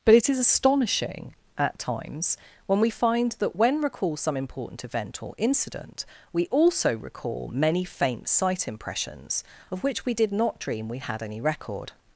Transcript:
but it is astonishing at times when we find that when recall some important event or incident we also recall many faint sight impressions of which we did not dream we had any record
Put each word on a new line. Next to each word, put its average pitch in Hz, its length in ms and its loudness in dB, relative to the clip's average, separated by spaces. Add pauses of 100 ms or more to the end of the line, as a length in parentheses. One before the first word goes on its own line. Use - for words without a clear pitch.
but 220 100 12
it 233 140 6
is 269 100 2
astonishing - 920 2 (280)
at 143 160 0
times - 600 -4 (280)
when 196 140 4
we 226 100 4
find 233 500 2
that - 160 0
when 254 260 2
recall 185 360 -2
some 147 180 -2
important 131 480 -6
event 117 380 -6
or - 160 -10
incident - 680 -4 (280)
we 175 160 0
also 294 460 4
recall 120 560 -8
many 156 320 2
faint 131 440 -2
sight 185 400 0
impressions - 760 -8 (280)
of 185 120 -6
which 269 220 -2
we 240 80 0
did 220 180 2
not 214 280 0
dream 110 280 -4
we 120 120 -6
had 117 240 -6
any 107 160 -6
record 110 540 -4 (240)